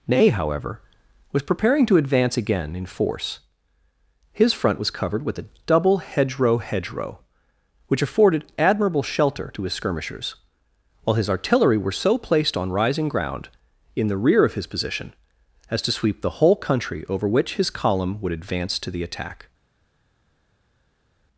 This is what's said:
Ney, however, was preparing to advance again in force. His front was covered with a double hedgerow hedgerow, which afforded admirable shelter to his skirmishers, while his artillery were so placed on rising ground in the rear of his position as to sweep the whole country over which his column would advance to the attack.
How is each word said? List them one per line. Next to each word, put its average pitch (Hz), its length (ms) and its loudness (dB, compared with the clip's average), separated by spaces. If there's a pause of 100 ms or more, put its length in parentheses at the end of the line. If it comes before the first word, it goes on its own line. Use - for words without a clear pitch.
Ney, 208 220 6
however, 76 520 -2 (500)
was 139 120 0
preparing 247 420 2
to 202 120 6
advance 131 380 2
again 95 400 -2
in 92 100 -6
force. - 540 -4 (920)
His 226 220 2
front 107 280 0
was 107 120 -4
covered 104 320 -4
with 127 160 -4
a - 80 -10 (200)
double 175 320 4
hedgerow 131 600 0
hedgerow, 85 600 -6 (720)
which 135 140 2
afforded 170 540 4
admirable 180 460 2
shelter - 520 -2
to 98 100 -6
his 90 100 -4
skirmishers, - 640 -6 (680)
while 110 100 2
his 104 160 0
artillery 127 480 4
were 98 140 0
so 214 260 0
placed 156 400 -2
on 92 140 -2
rising 135 360 0
ground 87 400 -4 (480)
in 110 120 0
the 98 100 0
rear 160 260 4
of 113 100 0
his 101 120 -6
position - 480 -8 (560)
as 117 120 -4
to 123 100 -4
sweep - 300 -2
the 90 160 -4
whole 180 180 6
country 113 520 -4
over 98 200 -2
which 127 280 0
his 185 140 -2
column 95 500 -2
would 92 120 -4
advance 87 460 -4
to - 120 -8
the 87 140 -6
attack. 85 440 -12 (1900)